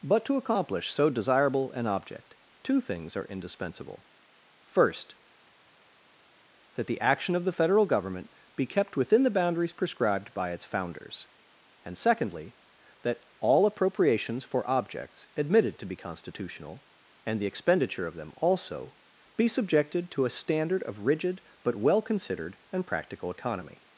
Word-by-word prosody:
But 220 +3 +3
to 275 +2 +1
accomplish 220 - -1
so 145 +2 +4
desirable 135 +2 +2
an 120 -2 -3
object 100 -5 -5 0.3
two 270 0 +2
things 85 - -7
are - - -4
indispensable: 95 -2 -9 0.6
First, - - +2 1.6
that - - -4
the - - -3
action 180 - +3
of 175 0 0
the 185 - +1
Federal 190 +6 +5
Government 95 - -2 0.3
be 135 - +1
kept 200 +8 -1
within 220 - +5
the 245 -6 +2
boundaries 170 -1 +1
prescribed 100 - -1
by 90 -1 -3
its 85 - -7
founders, 85 -4 -6 0.6
and, 90 +1 -9
secondly, 230 -1 0 0.5
that - - -3
all - - +6
appropriations 190 - +2
for - - -3
objects - - -3
admitted 180 +10 +4
to - - -11
be - - -7
constitutional, - - -11 0.4
and 110 0 -1
the 100 - -1
expenditure 175 - +1
of 85 - -8
them 80 -1 -12
also, 180 +3 0 0.4
be 225 +1 +5
subjected 175 - +1
to 135 -2 +1
a 125 - 0
standard 160 +7 0
of 105 - -9
rigid 160 - 0 0.2
but 120 - +1
well 200 - +4
considered 210 -2 -4 0.2
and 185 0 -2
practical - - -5
economy. - - -7
160 Hz, 145 wpm, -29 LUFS, -, 1.6 s, all